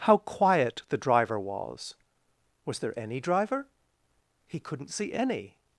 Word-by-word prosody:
How 215 Hz, -1 st, +9 dB
quiet 190 Hz, -, +3 dB
the -, -, 0 dB
driver 120 Hz, -4 st, +3 dB
was! 100 Hz, 0 st, -8 dB, 0.7 s
Was -, -, -4 dB
there -, -, -5 dB
any 120 Hz, +3 st, -6 dB
driver? 210 Hz, -, 0 dB, 0.8 s
He 165 Hz, -, -7 dB
couldn't 150 Hz, -2 st, -10 dB
see 210 Hz, -, -3 dB
any. 240 Hz, +1 st, -2 dB
165 Hz, 135 wpm, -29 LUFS, -, 0.8 s, How